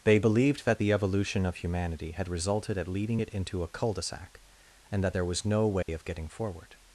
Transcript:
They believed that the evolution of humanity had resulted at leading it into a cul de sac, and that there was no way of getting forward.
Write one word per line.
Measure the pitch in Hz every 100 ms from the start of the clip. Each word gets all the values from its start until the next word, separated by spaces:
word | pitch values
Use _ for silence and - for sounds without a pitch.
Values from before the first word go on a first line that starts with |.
They | - 107
believed | 110 107 139 139
that | - 110
the | 104
evolution | 104 98 98 101 101 92
of | -
humanity | 90 87 87 80 80
had | 85 92
resulted | 87 90 104 - 95
at | 87
leading | 95 107 113
it | 110
into | 101 90 92
a | 85
cul | - 117
de | 92
sac, | - - 95 - - - - - -
and | 101
that | 92
there | 92
was | 90 90
no | 104 107 110
way | 95 85
of | 80
getting | - 82 80
forward. | - 110 87 - - -